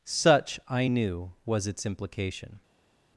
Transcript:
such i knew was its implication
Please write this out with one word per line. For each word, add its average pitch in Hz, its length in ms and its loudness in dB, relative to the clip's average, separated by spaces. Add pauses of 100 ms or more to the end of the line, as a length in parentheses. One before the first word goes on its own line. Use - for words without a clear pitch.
such - 640 4
i 127 200 0
knew 95 480 0 (120)
was 107 220 0
its - 180 -6
implication 98 720 -6 (600)